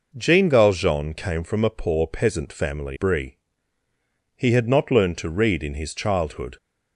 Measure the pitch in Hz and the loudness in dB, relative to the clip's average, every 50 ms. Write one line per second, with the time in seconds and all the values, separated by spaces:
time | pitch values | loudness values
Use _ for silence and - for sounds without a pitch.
0 | _ _ _ 127 - 151 165 190 196 175 135 117 107 104 95 85 95 90 76 73 | _ _ _ -6 0 2 4 4 4 4 6 6 6 6 4 2 0 0 0 0
1 | 73 78 78 - - 98 82 82 87 - 110 104 110 107 _ - - - 78 80 | -2 -6 -8 -6 -6 -4 -4 -4 -4 -4 -2 0 0 -2 _ -4 -4 -2 0 0
2 | 82 - - - 127 110 - 85 71 - - - 92 73 71 76 71 69 67 - | -2 -2 -2 -2 -2 -2 -2 -2 -8 -8 -6 -6 -6 -6 -4 -8 -8 -10 -6 -2
3 | - 95 90 73 67 64 _ _ _ _ _ _ _ _ _ _ _ _ _ _ | -2 0 0 -2 -4 -8 _ _ _ _ _ _ _ _ _ _ _ _ _ _
4 | _ _ _ _ _ _ _ _ - 123 113 123 117 113 127 147 147 - 135 113 | _ _ _ _ _ _ _ _ 0 2 2 2 2 2 2 2 2 4 4 4
5 | 98 90 82 - - 85 80 95 113 113 92 73 76 73 71 78 80 - - - | 4 4 -2 -4 -6 -6 -2 0 0 0 0 -2 -4 -6 -6 -6 -8 -8 -10 -6
6 | - 107 98 90 82 73 - - 65 62 - _ _ _ _ _ _ _ _ | -4 -2 0 0 -2 -4 -6 -10 -12 -12 -12 _ _ _ _ _ _ _ _